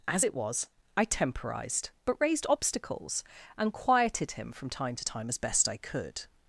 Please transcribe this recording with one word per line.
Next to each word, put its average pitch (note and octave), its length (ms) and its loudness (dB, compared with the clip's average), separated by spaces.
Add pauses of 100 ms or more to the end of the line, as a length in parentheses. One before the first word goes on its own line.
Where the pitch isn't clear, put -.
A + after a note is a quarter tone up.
As F#3+ 180 4
it B3 120 2
was, A#2 320 -2 (300)
I G#3+ 80 6
temporised A2+ 840 -2 (140)
but B3 140 0
raised D4+ 280 2
obstacles, - 760 -2 (340)
and A3 160 0
quieted A#3+ 580 4
him A#2 220 -8
from C3+ 160 -8
time B2 260 -4
to - 120 -8
time A2+ 240 -4
as A#2+ 100 -4
best - 280 4
I - 120 -2
could. - 440 -6 (260)